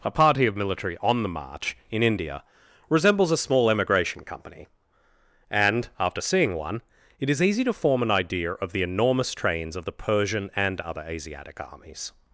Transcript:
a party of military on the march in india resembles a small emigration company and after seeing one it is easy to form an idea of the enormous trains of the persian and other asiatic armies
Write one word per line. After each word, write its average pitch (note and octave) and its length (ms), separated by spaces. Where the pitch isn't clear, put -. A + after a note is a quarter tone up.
a - 80
party D3 340
of G2+ 120
military F#2+ 440
on A#2 220
the G2+ 60
march D2 480
in A2 120
india F2 420
resembles F3+ 420
a D#3+ 60
small B2+ 320
emigration F#2+ 540
company D#2 440
and G#2 400
after F2+ 220
seeing A2+ 340
one E2 260
it C3+ 100
is C#3+ 120
easy G#3 220
to B3 100
form C3+ 280
an A2+ 80
idea F2+ 440
of F#2 180
the F#2+ 100
enormous A#2 520
trains E2 420
of F2 100
the - 80
persian G2+ 640
and F#2+ 240
other E2 220
asiatic D2+ 580
armies - 540